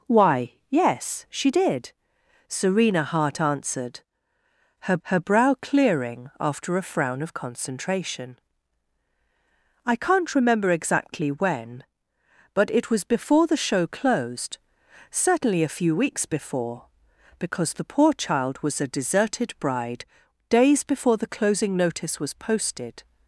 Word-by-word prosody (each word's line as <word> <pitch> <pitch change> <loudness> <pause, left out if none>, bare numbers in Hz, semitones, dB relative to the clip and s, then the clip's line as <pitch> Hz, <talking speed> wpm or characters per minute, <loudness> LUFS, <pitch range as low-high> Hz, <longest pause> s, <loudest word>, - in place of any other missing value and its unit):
"Why, 185 - +5 0.2
yes, 325 +6 +1
she 275 - +1
did!" 365 +4 0 0.6
Serena 195 -3 +3
Hart 150 +1 -1
answered, 135 -4 -2 0.8
her 185 -1 +2
her 185 -1 +2
brow 230 - +4
clearing 140 - +1
after 150 +5 -2
a - - -1
frown 145 -6 -3
of 165 +1 -7
concentration. 130 +1 -6 1.5
"I 240 -1 +2
can't 365 0 +2
remember 230 -8 +3
exactly 160 -2 -1
when, 140 -6 -3 0.7
but 205 +2 +2
it 235 +2 +1
was 220 -6 +1
before 300 - +3
the 320 -2 +1
show 190 -9 +1
closed 150 - -2 0.5
certainly 265 - +2
a 155 - -2
few 165 -3 +1
weeks 270 +8 0
before, 125 -5 -6 0.5
because 170 -2 -3
the 175 - -7
poor 295 - +4
child 135 - -2
was 150 -2 -2
a 145 - -2
deserted 200 - 0
bride 120 -4 -4 0.4
days 255 +4 +6
before 250 -5 +1
the 225 - -5
closing 205 -2 0
notice 170 -2 -1
was 145 -2 -5
posted." 200 - -4
180 Hz, 125 wpm, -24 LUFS, 140-230 Hz, 1.5 s, days